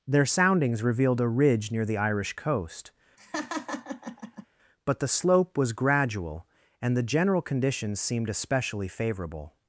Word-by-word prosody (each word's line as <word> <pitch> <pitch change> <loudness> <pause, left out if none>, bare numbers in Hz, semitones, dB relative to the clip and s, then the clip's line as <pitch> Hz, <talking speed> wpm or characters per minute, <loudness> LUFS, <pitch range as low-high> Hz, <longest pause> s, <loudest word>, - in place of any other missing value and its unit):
Their 145 +1 +4
soundings 145 - +3
revealed 125 +1 +2
a 120 - +2
ridge 115 -3 +3
near 115 -1 -1
the 110 0 -2
Irish 105 -1 -1
coast, - - -5 1.9
but 140 - 0
the 140 - -1
slope 180 +5 +3
was 130 -4 +1
gradual 110 - 0 0.3
and 125 +1 0
the 125 - +1
general 175 - +2
conditions 125 -8 -2
seemed 115 -2 -2
especially 110 -2 -2
favorable. 90 -8 -6
120 Hz, 130 wpm, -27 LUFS, 105-140 Hz, 1.9 s, Their